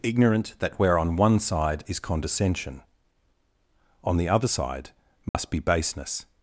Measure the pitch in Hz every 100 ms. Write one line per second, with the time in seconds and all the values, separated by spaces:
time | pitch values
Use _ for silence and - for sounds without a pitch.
0 | 117 120 120 110 107 - 90 - 95 85
1 | 82 85 107 107 - 85 78 76 - 87
2 | - 82 76 - 98 85 - 65 _ _
3 | _ _ _ _ _ _ _ _ _ _
4 | - 87 87 110 117 - 65 67 - _
5 | _ _ - - - 80 90 85 80 -
6 | 69 - - _